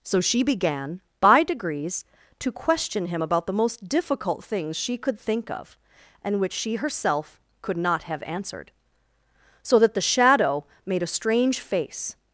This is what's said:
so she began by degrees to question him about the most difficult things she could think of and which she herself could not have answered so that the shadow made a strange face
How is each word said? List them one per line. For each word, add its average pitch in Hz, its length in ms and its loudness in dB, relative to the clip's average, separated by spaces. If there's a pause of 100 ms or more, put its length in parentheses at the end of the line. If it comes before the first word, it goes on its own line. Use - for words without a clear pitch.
so - 160 0
she 240 240 0
began 170 560 -2 (200)
by 233 240 8
degrees 180 600 -4 (340)
to 254 120 -4
question 262 560 -2
him 170 160 -2
about 165 240 0
the 190 80 -4
most 214 360 -2
difficult - 540 -2
things 160 340 -4
she 240 200 -4
could 240 220 -4
think 226 300 -4
of - 280 -10 (460)
and 202 160 0
which 185 140 0
she 226 220 -4
herself 190 640 -2 (240)
could 175 160 -4
not 175 260 0
have 156 200 -6
answered 160 480 -8 (920)
so - 160 4
that 220 160 6
the 185 80 -2
shadow 226 640 4 (200)
made 185 180 0
a 175 40 -2
strange 240 520 0
face - 560 -4 (180)